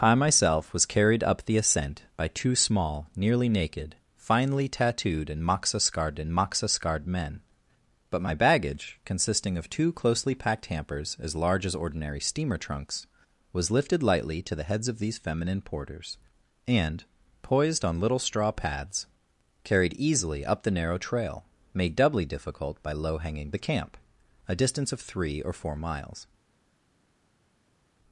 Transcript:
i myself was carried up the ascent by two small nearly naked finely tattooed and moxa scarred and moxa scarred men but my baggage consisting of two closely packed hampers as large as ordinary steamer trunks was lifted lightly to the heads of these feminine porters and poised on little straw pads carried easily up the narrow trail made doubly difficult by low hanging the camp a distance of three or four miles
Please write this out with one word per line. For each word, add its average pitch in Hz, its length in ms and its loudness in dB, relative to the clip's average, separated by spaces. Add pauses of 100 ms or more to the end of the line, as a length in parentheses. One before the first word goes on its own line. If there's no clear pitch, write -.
i 113 120 8
myself 104 580 4
was - 140 2
carried 107 360 4
up - 220 0
the 110 120 2
ascent 73 480 0 (120)
by 80 100 -2
two 127 280 0
small 78 500 2 (100)
nearly 117 320 2
naked 82 500 -2 (180)
finely 135 520 0
tattooed 92 640 0
and 78 140 -6
moxa 90 360 0
scarred 78 400 -2
and 78 140 -4
moxa 95 360 0
scarred 78 400 -2
men 87 360 -4 (640)
but 87 140 -2
my 92 100 0
baggage 85 720 2
consisting 98 540 -2
of 80 100 -8
two 160 240 0
closely 123 420 2
packed - 380 -2
hampers 76 480 -4
as 80 160 -6
large 90 300 2
as 87 80 0
ordinary 76 460 -4
steamer 147 360 -2
trunks - 500 -6 (460)
was 90 180 0
lifted 143 320 2
lightly 82 380 2
to - 140 -6
the 76 80 -4
heads 107 260 -2
of 113 100 -4
these 110 200 -4
feminine 85 420 -2
porters 76 560 -10 (500)
and 87 380 0 (380)
poised 151 420 2
on 85 160 0
little 120 180 2
straw 107 320 0
pads 71 560 -6 (580)
carried 92 340 4
easily 95 440 0
up - 200 0
the 110 80 2
narrow 85 260 2
trail 101 480 -4 (300)
made 90 220 2
doubly 131 280 4
difficult 73 580 -6
by 76 120 -4
low 78 240 -2
hanging 76 320 -6
the - 80 -4
camp 110 380 -4 (500)
a 92 80 -2
distance 131 380 0
of - 80 -6
three 76 420 -4
or 87 100 -4
four 76 220 -6
miles 76 540 -8 (1800)